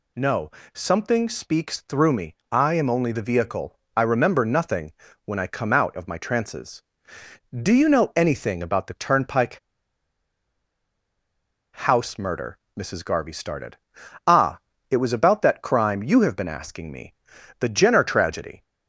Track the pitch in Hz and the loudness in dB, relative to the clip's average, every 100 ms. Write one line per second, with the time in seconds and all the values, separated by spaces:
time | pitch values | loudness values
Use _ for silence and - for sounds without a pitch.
0 | _ - 139 110 76 - - - - 196 | _ -4 -2 -2 -4 -16 -20 -12 0 0
1 | 220 233 233 - - 160 160 - _ 139 | 2 0 0 -6 -2 -2 -2 -12 _ 2
2 | 160 120 82 _ _ 117 147 170 135 123 | 2 2 -4 _ _ 0 2 2 0 0
3 | 123 113 107 120 117 95 71 _ _ - | 0 -2 0 0 0 -4 -8 _ _ 0
4 | 117 117 165 156 113 143 165 90 80 _ | 2 2 2 2 2 0 0 -4 -6 _
5 | - _ - 101 92 - 110 120 131 - | -20 _ -8 -6 -6 -6 0 2 0 -4
6 | 87 85 - 120 107 64 - - _ _ | -10 -10 -2 -2 -2 -10 -14 -20 _ _
7 | _ - - - _ 123 123 247 311 277 | _ -20 -20 -20 _ -6 2 4 6 4
8 | 202 - 170 135 113 87 85 95 - - | 4 2 2 0 -2 -4 -2 -2 -2 -12
9 | - 135 131 135 120 - _ _ _ _ | 0 0 2 0 0 -4 _ _ _ _
10 | _ _ _ _ _ _ _ _ _ _ | _ _ _ _ _ _ _ _ _ _
11 | _ _ _ _ _ _ _ - - 123 | _ _ _ _ _ _ _ -6 0 0
12 | - - 95 85 60 - _ - 95 90 | 0 -8 -6 -6 -10 -14 _ -12 -10 -10
13 | - 85 80 78 - 73 60 - _ - | -4 -4 -4 -12 -10 -10 -12 -18 _ -20
14 | - - - 170 90 - _ _ _ 123 | -20 -4 4 4 4 -2 _ _ _ 0
15 | 123 117 170 208 147 - - 123 107 101 | 0 4 4 4 2 0 0 0 2 -2
16 | 117 247 190 98 87 73 - - 80 65 | 2 2 2 -2 -6 -8 -12 -12 -12 -12
17 | - _ _ - - _ 120 101 208 220 | -16 _ _ -20 -20 _ -4 2 4 4
18 | 113 - 85 - - - _ _ | 2 2 0 -2 -14 -18 _ _